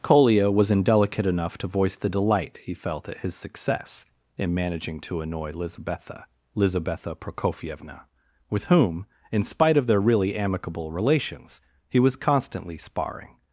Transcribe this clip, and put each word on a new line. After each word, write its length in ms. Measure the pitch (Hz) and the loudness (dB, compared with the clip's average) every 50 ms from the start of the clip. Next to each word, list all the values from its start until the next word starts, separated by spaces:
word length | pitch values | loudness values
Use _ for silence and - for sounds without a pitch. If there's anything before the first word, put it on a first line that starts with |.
Colia 480 | - - 151 147 139 120 110 104 98 101 | 4 6 6 6 8 6 6 4 4 4
was 220 | 101 104 101 98 | 4 2 4 4
indelicate 560 | 104 98 92 117 110 107 104 101 - - 98 | 4 2 4 4 4 4 4 2 0 -2 -2
enough 320 | 95 87 87 85 87 - - | 0 0 0 -2 -4 -6 -8
to 80 | - | -10
voice 280 | 87 92 98 98 95 - | -4 0 0 0 0 -2
the 140 | - - | -4 -4
delight 540 | - 90 101 98 107 107 95 82 - _ - - | -2 -2 0 2 2 2 0 0 -6 _ -16 -12
he 100 | - 90 | -12 -12
felt 360 | - - 90 78 76 - - | -8 -6 -8 -8 -6 -8 -12
at 100 | - - | -12 -6
his 160 | - 92 82 | -6 -6 -6
success 680 | - - 80 - - - - 117 - - - - - - _ _ _ _ _ _ | -6 -10 -10 -10 -6 -2 -2 -2 -2 -6 -12 -16 -16 -18 _ _ _ _ _ _
in 180 | - 98 87 87 | -4 -2 -2 0
managing 460 | 90 90 87 87 82 - - 80 76 | 0 -2 -2 -4 -6 -6 -8 -10 -10
to 180 | - - 92 82 | -8 -8 -6 -6
annoy 320 | 80 80 82 80 78 78 | -6 -6 -6 -6 -8 -8
Lizabetha 720 | 76 82 87 82 - - 82 90 87 - - - 82 82 - _ _ _ _ _ _ | -6 -6 -8 -8 -8 -10 -8 -8 -8 -8 -10 -16 -16 -18 -18 _ _ _ _ _ _
Lizabetha 600 | 107 101 95 90 90 80 87 82 - - 85 80 | 0 0 2 2 0 -2 -2 -6 -6 -8 -10 -10
Prokofievna, 880 | _ - - - - - 95 82 - - 80 76 - 80 78 78 - - _ _ _ _ _ _ _ _ _ | _ -12 -12 -8 -2 -2 -2 -2 -2 -10 -10 -10 -12 -14 -16 -16 -18 -20 _ _ _ _ _ _ _ _ _
with 160 | 107 104 - | -4 -4 2
whom, 420 | - 175 175 127 90 82 85 95 _ _ _ _ _ | 4 4 6 6 4 0 -6 -10 _ _ _ _ _
in 120 | - 107 101 | -2 -2 0
spite 340 | - - - 156 160 156 | -2 2 4 4 6 6
of 100 | 147 123 | 4 4
their 140 | 120 107 101 | 4 2 4
really 340 | 101 113 117 104 95 98 95 | 4 4 4 4 2 0 0
amicable 560 | 104 101 98 95 92 - 90 80 82 80 78 | -2 -2 -2 -2 -2 -4 -6 -8 -6 -8 -6
relations, 680 | 80 87 107 131 156 151 - - - - - - - - _ _ _ _ _ _ | -4 -2 0 0 0 0 -2 -6 -10 -14 -18 -20 -20 -20 _ _ _ _ _ _
he 100 | - 127 | 2 4
was 180 | 123 131 131 | 4 4 2
constantly 600 | - - - 143 135 - - - 90 82 87 82 | 2 2 2 2 2 0 -2 -8 -8 -8 -8 -10
sparring. 640 | 80 - - _ - 78 - - - - - - _ _ _ | -10 -12 -8 _ -4 -4 -4 -6 -12 -16 -18 -20 _ _ _